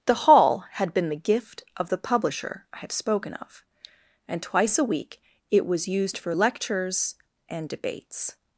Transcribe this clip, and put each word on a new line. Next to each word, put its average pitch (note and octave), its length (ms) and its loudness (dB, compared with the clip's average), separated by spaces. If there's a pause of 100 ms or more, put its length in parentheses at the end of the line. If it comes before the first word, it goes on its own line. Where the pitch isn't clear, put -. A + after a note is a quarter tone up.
The A#3+ 160 2
hall A#3+ 480 8
had F3 240 -4
been F3 140 0
the D3+ 180 -4
gift A3+ 360 -2 (140)
of F3 120 -4
the - 80 0
publisher - 760 -2
I - 40 -16
have - 140 -12
spoken - 440 -4
of, - 280 -16 (640)
and E3 140 -6
twice G#3 380 0
a D#4 40 2
week - 380 -4 (300)
it G3+ 140 4
was F3 220 -2
used F#3+ 300 -2
for E3+ 160 -6
lectures F#3 840 -2 (340)
and D#3+ 180 -8
debates. - 680 -10 (240)